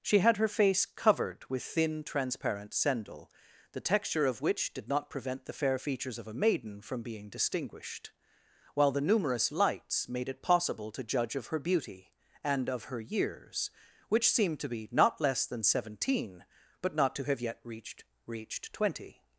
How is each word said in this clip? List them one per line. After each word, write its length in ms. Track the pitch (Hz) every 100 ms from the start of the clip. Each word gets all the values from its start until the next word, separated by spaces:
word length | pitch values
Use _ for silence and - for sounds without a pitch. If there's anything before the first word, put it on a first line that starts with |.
She 180 | - 208
had 180 | 202 175
her 100 | 214
face 380 | - 202 185
covered 640 | - - 220 151 101 90 -
with 120 | 131
thin 400 | - 160 160 156
transparent 720 | 147 143 131 - 131 101 104
sendal, 580 | - 147 123 104 76 82 _ - - _
the 100 | 131
texture 440 | - 196 - 160
of 160 | 139 117
which 320 | 147 202 -
did 160 | - 110
not 200 | 139 -
prevent 360 | 135 123 131
the 80 | -
fair 240 | - 139 135
features 420 | - 131 131 117
of 80 | 110
a 80 |
maiden 480 | 110 214 170 113 101
from 200 | - 123
being 280 | 117 107 101
distinguished, 840 | 117 - 175 135 82 - - - _ _ _ _ _ -
while 180 | - 143
the 100 | 135
numerous 500 | 147 220 156 120 -
lights 560 | 156 196 98 _ - -
made 220 | 123 127
it 120 | 131
possible 480 | - 175 - 107 107
to 120 | 120
judge 320 | 117 127 120 135
of 120 | -
her 120 | 156
beauty 520 | 143 180 120 92 - _ _ _
and 260 | 147 135 127
of 160 | 127 -
her 160 | 123
years, 680 | 113 202 127 80 - - - _ - _ _
which 240 | 233 -
seemed 280 | - 185 156
to 100 | 135
be 180 | 113 107
not 300 | 123 208 -
less 260 | 147 131 -
than 160 | 117
seventeen 840 | 107 131 110 107 - 254 110 90 - _ _ _
but 140 | - 151
not 180 | 135
to 100 | -
have 180 | 131 131
yet 180 | 117 -
reached 420 | 120 113 - - - _ -
reached 460 | 113 110 - -
twenty. 500 | - 208 - 101 - _